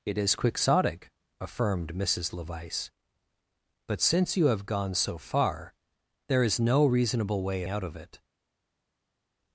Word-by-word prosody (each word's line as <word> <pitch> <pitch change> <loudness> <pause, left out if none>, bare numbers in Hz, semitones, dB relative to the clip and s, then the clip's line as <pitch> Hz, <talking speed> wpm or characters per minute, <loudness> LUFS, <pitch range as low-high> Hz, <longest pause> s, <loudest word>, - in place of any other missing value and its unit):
"It 100 0 -5
is 100 -1 +4
Quixotic," - - +1 0.3
affirmed 90 -8 -3
Missus 90 -2 0
Levice; 85 -1 -7 1.0
"but - - -4
since 180 +2 +3
you 170 -6 +4
have 105 -7 -1
gone 100 -3 -3
so 85 -1 0
far, - - -2 0.5
there 130 -3 +2
is 115 -4 +2
no 130 +6 +4
reasonable 115 -6 +1
way 95 -1 -3
out 100 -1 -4
of 85 -2 -8
it. 80 - -16
100 Hz, 130 wpm, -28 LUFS, 90-120 Hz, 1.0 s, is